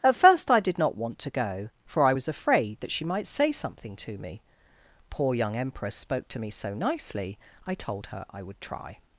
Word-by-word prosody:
At 260 -1 +6
first 365 +2 +8
I 240 -3 +8
did 185 -4 -1
not 155 -7 +1
want 115 +1 -7
to 140 - -1
go, 105 -6 -4 0.2
for 150 - +1
I 130 -1 +6
was 130 +1 -1
afraid 110 -7 +1
that - - -7
she 155 - -2
might 185 +5 -1
say 295 +1 +3
something 115 - -4
to 110 - -6
me, - - -13 0.7
poor 135 -3 -1
Young 115 -2 -2
Empress 125 -5 -4
spoke 130 -1 -2
to 125 - -3
me 110 -1 -7
so 100 -1 0
nicely, 105 - -1 0.3
I 185 - -3
told 100 - -4
her 95 - -11
I 100 - -13
would 95 +1 -15
try. - - -11
125 Hz, 215 wpm, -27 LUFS, -, 0.7 s, first